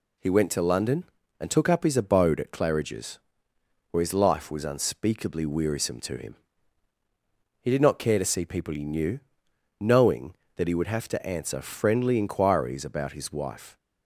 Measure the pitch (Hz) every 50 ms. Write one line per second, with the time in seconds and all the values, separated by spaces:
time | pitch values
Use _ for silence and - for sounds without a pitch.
0 | _ _ _ _ _ 95 92 104 104 82 - - 85 87 90 95 107 113 135 175
1 | 180 _ _ _ _ _ _ _ - - - 156 151 - 175 160 - 160 135 127
2 | 104 - 101 95 90 82 76 - - - - - 92 82 80 78 76 - - 55
3 | 57 - - _ _ _ _ _ _ _ _ _ _ _ _ _ _ _ - 85
4 | 87 82 90 98 101 95 78 73 - - 76 76 73 76 71 71 - - - _
5 | - 107 110 - - 95 78 82 80 76 73 80 80 76 73 69 - - 62 60
6 | - - 67 - - 53 - _ _ _ _ _ _ _ _ _ _ _ _ _
7 | _ _ _ _ _ _ _ _ _ _ _ _ _ 123 127 139 147 143 - -
8 | - 117 107 98 92 - - 92 87 _ - 87 78 - 78 73 73 73 76 80
9 | 78 80 117 139 _ _ _ _ _ _ _ _ _ _ _ _ 101 110 120 127
10 | 127 104 73 60 64 76 - _ _ _ _ - 90 85 87 85 87 101 113 113
11 | - - - - - - 92 80 73 - - 65 - - - - - 104 110 123
12 | 123 123 127 113 104 98 - - 98 98 95 80 65 62 65 69 73 69 - 78
13 | 71 69 - 71 69 - - 73 73 65 55 - - - - _ _ _ _ _
14 | _